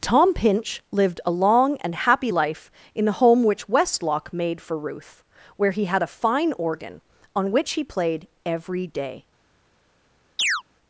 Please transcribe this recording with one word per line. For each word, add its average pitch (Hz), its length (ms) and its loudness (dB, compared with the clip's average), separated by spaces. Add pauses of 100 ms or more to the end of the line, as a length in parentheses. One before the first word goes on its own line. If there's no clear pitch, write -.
Tom 320 320 4
Pinch 220 480 0 (100)
lived 196 360 0
a 175 40 0
long 233 500 2
and 170 120 -4
happy 240 380 0
life 156 420 -4 (240)
in 214 80 -2
the 208 160 -2
home 240 240 6
which 208 240 0
Westlock 175 640 -2
made 170 300 -4
for 165 160 -6
Ruth, 147 440 -10 (360)
where 196 140 2
he 202 140 -2
had 185 160 0
a 165 60 -2
fine 277 460 0
organ 160 480 -6 (340)
on 196 160 -2
which 285 220 0
he 311 100 -4
played 165 440 -4 (180)
every 175 420 -6
day. 135 380 -10 (1600)